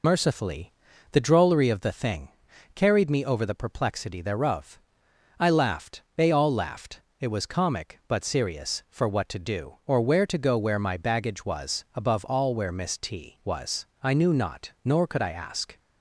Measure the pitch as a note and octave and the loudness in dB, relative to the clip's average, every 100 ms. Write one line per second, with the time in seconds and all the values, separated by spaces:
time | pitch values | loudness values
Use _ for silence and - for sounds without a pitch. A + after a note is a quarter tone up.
0 | D#3 F3+ D#3 - G2 E2 E2+ _ _ - | 4 2 2 0 -6 -6 -12 _ _ -20
1 | _ C#3+ A#2+ E3 F3+ D#3+ B2+ G#2+ A2 - | _ 0 6 6 8 6 4 2 -2 -4
2 | A#2+ E2+ C#2 _ _ - - - G3+ G#3 | -4 -4 -10 _ _ -20 -20 2 4 4
3 | E3+ C#3+ C3+ A#2+ G#2+ - A#2+ - A#2+ - | 4 0 0 -2 -2 -4 -8 -2 -4 -4
4 | G#2+ F2+ F2+ G#2 C#3+ E2+ - - _ _ | -10 -6 -4 0 0 -2 -6 -20 _ _
5 | _ _ _ _ F3 D#3+ B2 D#2 - - | _ _ _ _ 2 4 2 -2 -10 -20
6 | _ - E3 D3 D3+ A#2 D#2 - - - | _ 0 2 4 2 0 -4 -8 -16 -20
7 | _ _ B2+ G#2+ - - F3+ G#2 - - | _ _ -4 -4 -4 -2 0 -2 -8 -20
8 | _ D3+ - C#3+ G#2 D2+ C#2 - _ - | _ -4 0 0 0 -4 -8 -8 _ -4
9 | A2+ G2+ F#2+ G2 F2 F#2+ C2+ - - C3 | -2 0 -4 -6 -4 -6 -6 -14 0 0
10 | A#2 E3+ G3+ E3+ C3+ A#2 G#2+ G#2 G2+ F2+ | 4 2 2 0 0 0 0 0 -2 -2
11 | A2+ A2+ A2 F2+ - D2+ C#2 - - - | -2 -2 -2 -6 -6 -6 -6 -8 -8 -4
12 | A2 A2 - C3 C3+ A2+ F#2+ F2+ F2 - | 0 -2 0 0 0 0 -2 -4 -6 -8
13 | - F#2 B1+ _ - D#2+ - - - _ | -8 -10 -14 _ -6 -6 -6 -8 -10 _
14 | C3+ C#3+ F3 D3 F#2 - - _ B2 D#3 | 0 2 4 2 0 -6 -18 _ 0 2
15 | F3 C#3 F#2+ E2 B1 - - - _ _ | 0 -2 -4 -6 -8 -8 -10 -14 _ _